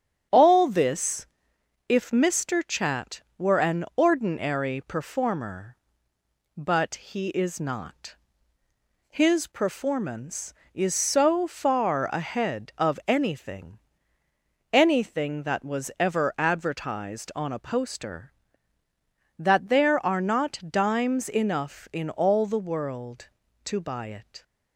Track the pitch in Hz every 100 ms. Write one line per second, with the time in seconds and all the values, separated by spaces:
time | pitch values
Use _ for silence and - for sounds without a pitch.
0 | _ _ _ 226 320 359 349 180 131 151
1 | - - - _ _ _ _ _ _ 240
2 | - 233 320 - - 349 - - 165 127
3 | - - _ _ 185 190 160 170 170 -
4 | 339 311 208 160 143 143 135 131 - 165
5 | - - 254 175 110 92 104 _ _ _
6 | _ _ _ _ _ - 151 170 165 -
7 | - 202 190 - 185 - 143 120 82 _
8 | - - _ _ _ _ _ _ _ _
9 | _ - 320 339 - - 196 - 269 277
10 | 170 113 139 - - _ _ - 185 -
11 | - 285 294 339 349 - 277 262 208 143
12 | 131 165 165 240 220 110 110 - 160 139
13 | - 269 254 143 - 98 82 107 _ _
14 | _ _ _ _ _ _ _ 233 330 277
15 | - 160 147 147 147 139 143 139 135 -
16 | 180 170 147 - 160 170 165 143 135 107
17 | 101 110 - - 147 120 - 240 262 -
18 | 110 85 123 _ _ _ _ _ _ _
19 | _ _ _ - 165 190 196 262 294 302
20 | - 185 190 233 294 - 170 196 202 226
21 | 247 254 - 220 220 160 143 - - 165
22 | 160 - 180 208 214 220 180 160 143 127
23 | 123 120 - _ _ _ - 202 165 123
24 | 110 104 - - _ _ _